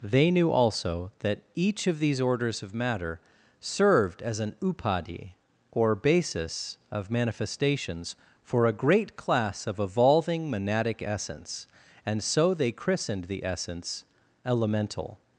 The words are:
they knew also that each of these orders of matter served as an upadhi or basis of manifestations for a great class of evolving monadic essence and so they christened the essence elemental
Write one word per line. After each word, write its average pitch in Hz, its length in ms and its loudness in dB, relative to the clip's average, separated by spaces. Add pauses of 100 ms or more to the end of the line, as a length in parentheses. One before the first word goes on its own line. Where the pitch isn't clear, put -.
they 131 300 4
knew 175 200 4
also 95 680 0
that 104 220 -2 (140)
each 202 300 0
of 165 140 0
these 143 220 0
orders 120 400 0
of 101 120 -12
matter 104 460 -4 (400)
served 147 640 2
as 113 180 -4
an 107 220 -4
upadhi 92 720 -4 (380)
or 113 220 4
basis 120 840 0 (120)
of 104 220 -6
manifestations 117 1040 -2 (260)
for 120 240 2
a 117 60 4
great 175 440 2
class 113 520 -2
of 98 100 -6
evolving 147 720 2
monadic 107 520 -2
essence - 680 -8 (380)
and 107 180 -2
so 175 300 2
they 135 180 0
christened 107 540 -4
the 92 180 -6
essence 90 600 -6 (420)
elemental 107 760 -2 (180)